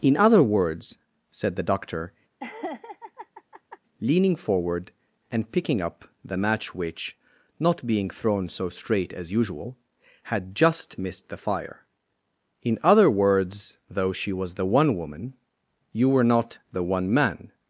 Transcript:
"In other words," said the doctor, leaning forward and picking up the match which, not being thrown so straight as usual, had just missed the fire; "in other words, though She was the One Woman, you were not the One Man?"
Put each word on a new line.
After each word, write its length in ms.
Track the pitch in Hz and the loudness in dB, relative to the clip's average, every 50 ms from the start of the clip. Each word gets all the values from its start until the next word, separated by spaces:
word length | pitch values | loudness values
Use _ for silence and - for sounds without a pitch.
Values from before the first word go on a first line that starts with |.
"In 160 | - 131 139 | 6 4 6
other 240 | - 202 226 233 196 | 6 6 8 8 8
words," 560 | 139 107 104 101 90 82 80 87 - - - _ _ _ _ _ _ _ | 6 6 4 2 2 0 -2 -6 -8 -12 -14 _ _ _ _ _ _ _
said 280 | - - - 101 87 | -8 -4 -4 -2 -2
the 120 | 92 90 85 | -2 0 0
doctor, 440 | 98 95 - - - 82 82 - _ _ _ _ _ _ 262 226 - 440 311 339 285 214 - 466 381 _ 466 - _ - 381 _ _ - _ _ - - _ _ - _ _ _ _ _ | 0 -2 -2 -8 -8 -8 -8 -8 _ _ _ _ _ _ -18 -16 -14 -10 -10 -10 -10 -12 -14 -18 -18 _ -18 -20 _ -20 -20 _ _ -20 _ _ -20 -20 _ _ -20 _ _ _ _ _
leaning 380 | 107 117 156 180 190 190 175 | -2 2 2 4 4 2 0
forward 560 | - - - 98 92 85 85 87 87 90 - _ _ _ _ _ _ _ _ | 0 0 0 0 0 0 0 -2 -4 -6 -8 _ _ _ _ _ _ _ _
and 220 | - 113 110 _ | -4 -4 -4 _
picking 300 | - 180 175 - 143 101 | -4 -2 0 0 -2 0
up 240 | 87 98 - _ - _ _ _ | -2 -4 -6 _ -20 _ _ _
the 140 | - - 92 | -10 -6 -4
match 360 | 92 101 107 110 107 - - | -2 0 0 0 -2 -4 -10
which, 440 | - 90 87 82 80 - - - - _ _ _ _ _ _ _ _ _ | -6 -6 -6 -6 -6 -8 -12 -12 -12 _ _ _ _ _ _ _ _ _
not 260 | 156 175 170 - - | 0 0 0 0 -2
being 240 | 117 110 104 98 92 | 0 0 0 0 -2
thrown 400 | - - - 113 104 98 92 85 | -6 -4 -2 0 0 0 -4 -6
so 200 | - - 95 87 | -6 -6 -6 -6
straight 440 | - - - - 113 101 90 - | -6 -10 -4 -2 -2 -2 -2 -4
as 200 | - 90 87 82 | -6 -10 -8 -2
usual, 440 | 95 117 117 95 85 73 85 117 127 _ _ _ _ _ _ _ _ _ _ | 0 0 0 0 -4 -10 -10 -12 -12 _ _ _ _ _ _ _ _ _ _
had 300 | - 117 104 92 92 95 | -4 -4 -4 -4 -6 0
just 440 | - 160 165 156 - - _ - - | 2 2 2 2 0 -10 _ -8 -6
missed 320 | 92 92 87 - _ _ | -6 -6 -6 -10 _ _
the 80 | 87 - | -14 -8
fire; 480 | - 104 101 87 73 - - - _ _ _ _ _ _ _ _ _ _ _ _ _ _ _ _ | -4 -4 -2 -2 -4 -8 -14 -18 _ _ _ _ _ _ _ _ _ _ _ _ _ _ _ _
"in 160 | _ 120 113 - | _ -2 -2 2
other 280 | - 165 208 220 202 156 | 4 4 6 6 6 4
words, 680 | 107 98 98 101 98 98 95 90 98 104 - - - _ _ _ | 4 4 4 4 4 4 2 -2 -6 -10 -12 -14 -16 _ _ _
though 240 | - 98 95 95 | -4 -2 -2 -2
She 220 | 95 - - 104 95 | -2 -4 -6 -6 -4
was 220 | 92 95 90 87 | -4 -6 -6 -4
the 100 | 95 95 | -4 -2
One 300 | 95 104 135 156 151 110 | 2 2 4 4 2 0
Woman, 360 | 90 82 73 73 78 107 131 131 _ _ _ _ _ _ _ _ _ _ _ - | -2 -6 -8 -10 -10 -12 -12 -14 _ _ _ _ _ _ _ _ _ _ _ -2
you 160 | 110 127 131 | 0 2 4
were 140 | 135 131 120 | 4 4 4
not 340 | 117 120 117 113 - - - _ _ - | 6 4 4 2 -2 -12 -20 _ _ -6
the 80 | 92 | -4
One 280 | 90 90 95 92 92 92 | -2 0 0 0 0 2
Man?" 420 | 110 143 143 104 78 - 98 104 _ _ _ | 2 2 2 0 -2 -6 -16 -20 _ _ _